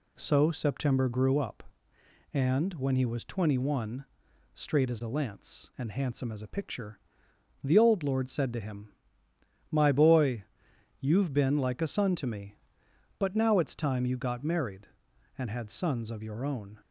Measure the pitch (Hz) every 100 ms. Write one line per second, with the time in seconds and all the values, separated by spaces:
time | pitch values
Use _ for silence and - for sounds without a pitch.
0 | _ - - 147 156 160 143 - 147 131
1 | 131 120 131 139 113 - - _ _ _
2 | _ _ _ 143 131 131 185 170 135 131
3 | 123 117 - - 165 131 135 139 107 127
4 | - _ _ _ _ - - 147 123 113
5 | 113 131 127 98 - - - - 120 104
6 | 135 - 120 107 107 - - - 104 -
7 | _ _ _ _ _ _ 135 185 233 202
8 | 143 131 131 - 131 117 104 101 104 _
9 | _ _ _ _ _ _ _ 151 147 139
10 | 156 160 143 117 - _ _ _ _ _
11 | 135 185 180 139 135 147 127 127 - -
12 | 196 180 127 107 101 _ _ _ _ _
13 | _ _ 190 208 226 208 151 - 151 127
14 | 123 127 127 120 147 170 117 95 - _
15 | _ _ _ - 120 120 110 - 175 120
16 | 113 110 110 107 135 131 101 107 _